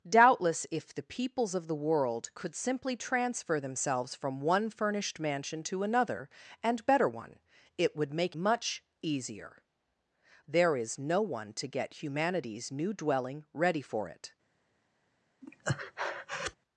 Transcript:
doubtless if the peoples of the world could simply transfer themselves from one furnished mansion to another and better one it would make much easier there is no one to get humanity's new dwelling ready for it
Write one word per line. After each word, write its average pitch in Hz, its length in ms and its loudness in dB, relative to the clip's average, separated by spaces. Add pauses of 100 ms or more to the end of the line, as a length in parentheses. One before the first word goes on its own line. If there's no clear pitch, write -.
doubtless 208 640 8
if - 240 -6
the 147 80 -6
peoples 247 500 -2
of 170 140 -2
the 160 80 -2
world 147 580 0
could - 220 -8
simply 254 400 -2
transfer 247 640 -2
themselves 131 560 -2
from 135 260 -4
one 190 300 2
furnished 208 480 -4
mansion 156 440 -4
to 185 200 -4
another 208 440 0 (360)
and 233 240 0
better 262 200 6
one - 320 -6 (380)
it 170 180 2
would 151 160 0
make 170 240 0
much 208 500 -2 (160)
easier 120 600 -6 (840)
there 160 300 4
is 113 200 -4
no 156 220 2
one 117 320 -4
to - 140 -8
get 127 360 -6
humanity's 143 680 -2
new 160 240 -4
dwelling 143 580 -2
ready 160 300 0
for 104 260 -4
it - 240 -16 (2500)